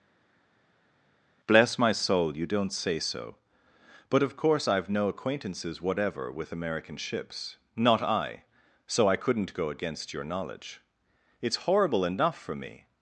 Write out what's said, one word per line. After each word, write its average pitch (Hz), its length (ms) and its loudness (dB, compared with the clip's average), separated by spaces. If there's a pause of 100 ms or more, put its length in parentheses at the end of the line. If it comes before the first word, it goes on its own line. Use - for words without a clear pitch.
(1400)
"Bless 113 320 8
my 120 140 4
soul 85 460 0
you 82 100 -4
don't 98 240 -2
say 85 280 -2
so! 58 360 -8 (760)
But 131 140 4
of 127 140 -4
course 151 300 2
I've 95 220 2
no 104 200 2
acquaintances 92 720 -6
whatever 90 500 -2
with 76 220 -8
American 82 440 -6
ships, - 600 -10 (180)
not 113 260 4
I, 76 420 -2 (440)
so 107 220 4
I 95 80 4
couldn't 113 360 -2
go 82 160 -4
against 76 440 -8
your 71 100 -8
knowledge. 76 580 -8 (600)
It's - 260 -4
horrible 165 380 4
enough 107 340 0
for - 160 -8
me.... 60 300 -12 (160)